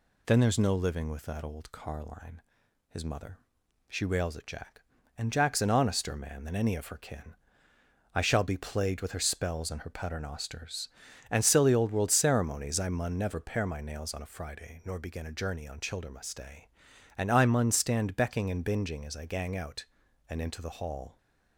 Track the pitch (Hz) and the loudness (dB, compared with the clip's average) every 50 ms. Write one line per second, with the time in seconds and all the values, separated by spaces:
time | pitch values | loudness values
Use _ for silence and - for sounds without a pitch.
0 | _ _ _ _ _ - 113 120 123 113 101 - 104 98 95 92 90 90 80 85 | _ _ _ _ _ 6 6 8 8 6 6 6 4 4 4 4 2 2 2 0
1 | 80 78 76 76 - - 76 76 76 76 76 78 78 - - - - 80 78 78 | -2 -4 -4 -6 -6 -8 -8 -6 -6 -8 -8 -10 -12 -14 -16 -12 -8 -8 -6 -6
2 | 76 76 78 - 82 85 85 82 _ _ _ _ _ _ _ _ _ _ _ 90 | -8 -10 -12 -12 -14 -14 -14 -16 _ _ _ _ _ _ _ _ _ _ _ -6
3 | 80 80 71 71 - - 92 - _ _ _ _ _ _ _ _ _ _ - - | -6 -6 -6 -6 -10 -14 -16 -18 _ _ _ _ _ _ _ _ _ _ -4 -2
4 | 104 92 92 90 87 85 80 - - - - - - - _ - _ _ _ _ | 0 2 2 2 0 0 -4 -8 -12 -12 -12 -12 -12 -14 _ -20 _ _ _ _
5 | _ _ _ - 113 113 117 143 147 143 - - 107 101 110 127 139 107 - - | _ _ _ -4 -4 0 4 4 4 4 4 2 4 6 6 6 6 4 2 -2
6 | - - 76 73 69 69 69 69 69 76 87 101 113 113 92 78 - - - - | -4 -4 -6 -6 -8 -10 -10 -10 -6 -4 0 2 2 2 2 0 -4 -8 -12 -14
7 | - - - 73 - 85 - _ _ _ _ _ _ _ _ _ _ _ _ _ | -12 -14 -14 -12 -14 -18 -20 _ _ _ _ _ _ _ _ _ _ _ _ _
8 | _ _ _ 98 87 - - 107 98 87 98 92 - - - 104 98 95 92 90 | _ _ _ 2 4 6 4 4 4 4 0 -2 -4 -2 0 2 2 2 0 0
9 | 98 92 - 92 - - - - 98 90 82 80 82 - 80 78 - 82 _ - | -4 -4 -4 0 0 0 0 0 -2 -2 -2 -2 -4 -4 -6 -6 -8 -10 _ -8
10 | - 87 82 80 76 71 73 - - - - 80 80 - - - - - _ - | -6 -6 -4 -6 -6 -8 -8 -8 -8 -8 -8 -12 -12 -10 -10 -10 -10 -12 _ -20
11 | - - - - - - - 113 - - - 151 139 135 123 117 113 107 104 107 | -20 -20 -20 -20 -8 0 0 4 4 6 6 8 8 8 6 6 4 4 4 2
12 | 104 101 - - - 151 139 113 87 78 71 71 69 71 78 95 92 92 90 85 | 2 4 4 4 4 4 4 4 2 0 -2 -6 -6 -4 -2 -2 -2 0 -2 -2
13 | 85 87 87 90 104 104 - 80 - - - 117 104 92 80 73 73 78 76 76 | -2 -2 0 0 -2 -2 -2 -4 -8 -4 -2 -2 -2 -2 -4 -6 -6 -8 -8 -6
14 | 78 78 - 73 73 - - - 82 73 76 - - - 80 80 - 95 92 87 | -6 -8 -8 -10 -12 -14 -12 -10 -10 -10 -10 -12 -14 -16 -16 -12 -10 -8 -8 -6
15 | 82 85 - 90 78 80 78 - 95 95 90 80 73 71 67 71 - - - 92 | -8 -8 -8 -8 -8 -8 -6 -4 -2 -2 -2 -4 -8 -10 -10 -8 -6 -6 -6 -6
16 | 78 71 67 65 - - - 73 67 67 71 73 - _ _ _ - - - - | -8 -10 -12 -10 -10 -10 -10 -10 -12 -14 -16 -20 -20 _ _ _ -20 -20 -20 -20
17 | - - - - 98 101 117 127 131 120 117 120 117 117 113 - - - 120 113 | -20 -14 -6 -2 2 4 6 6 8 8 6 6 4 4 4 2 2 2 2 2
18 | 107 98 95 - 120 - - 113 101 95 90 90 85 101 104 104 101 85 80 73 | 2 0 0 0 0 0 0 -2 -2 0 -2 -2 0 0 0 0 0 -2 -4 -8
19 | 73 73 76 76 80 80 90 92 92 90 92 95 82 73 - - - _ _ _ | -8 -8 -8 -10 -8 -6 -4 -4 -2 -2 -4 -4 -6 -8 -10 -14 -16 _ _ _
20 | _ _ _ _ _ _ 90 80 80 82 - - 82 92 - - 92 82 76 67 | _ _ _ _ _ _ -4 -4 -4 -4 -6 -6 -10 -10 -8 -6 -6 -6 -6 -6
21 | 64 64 - _ _ _ _ _ _ _ _ | -10 -12 -16 _ _ _ _ _ _ _ _